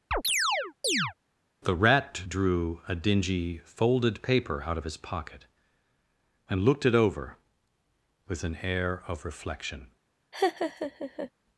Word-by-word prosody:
The - - +2
Rat 130 -2 +5
drew 90 -3 0
a 95 - -2
dingy, 90 -2 0
folded 115 +5 +2
paper 120 - +1
out 85 0 -3
of 80 - -7
his 80 -1 -6
pocket - - -9 1.0
and 95 -1 0
looked 140 +2 +4
it 120 -2 +6
over 90 - +2 0.9
with - - -6
an 80 -2 -4
air 90 0 -2
of - - -7
reflection. - - -8
95 Hz, 105 wpm, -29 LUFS, 85-115 Hz, 1.0 s, it